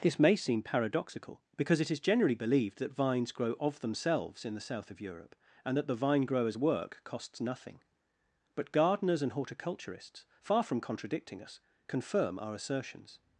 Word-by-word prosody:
This 175 -3 +3
may 155 +7 +9
seem 120 - 0
paradoxical, 115 -3 -2 0.2
because 155 +3 +4
it 160 +1 0
is 155 - 0
generally 200 - +5
believed 115 -2 +1
that 140 - -4
vines 130 -3 +1
grow 120 -2 -1
of 150 0 -2
themselves 140 +8 -1
in 115 -3 -5
the 105 - -9
south 110 -2 -7
of - - -15
Europe, 95 -5 -12 0.3
and 130 +1 -1
that 145 0 0
the 130 - +1
vine 140 +3 +3
grower's 120 -4 0
work - - 0
costs - - -10
nothing. - - -6 0.7
But - - -5
gardeners 175 0 +4
and 125 - -1
horticulturists, 155 +6 -8 0.2
far 215 +3 +3
from 120 - -2
contradicting - - -6
us, - - -16 0.3
confirm 95 - 0
our 105 +1 -7
assertions. 135 +4 -6
135 Hz, 170 wpm, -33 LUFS, 115-155 Hz, 0.7 s, may